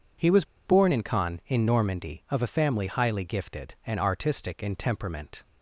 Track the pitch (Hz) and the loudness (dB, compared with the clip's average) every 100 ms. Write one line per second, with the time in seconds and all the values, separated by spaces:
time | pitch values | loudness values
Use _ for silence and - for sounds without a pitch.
0 | _ _ 170 190 - _ - 185 190 131 | _ _ 4 4 2 _ 4 4 6 2
1 | - 107 85 85 _ 127 110 120 104 92 | 0 0 0 -4 _ 2 4 2 2 -2
2 | 80 78 _ 135 123 - 151 113 95 - | -6 -12 _ -4 -2 0 0 0 -2 0
3 | 120 104 90 104 - 76 67 - - 107 | 0 -2 -4 -6 -6 -12 -12 -14 -6 -2
4 | 98 92 151 - - - 101 95 127 107 | 0 0 -2 -2 -6 -6 -6 -4 -4 -4
5 | 98 78 73 - _ _ | -6 -8 -12 -18 _ _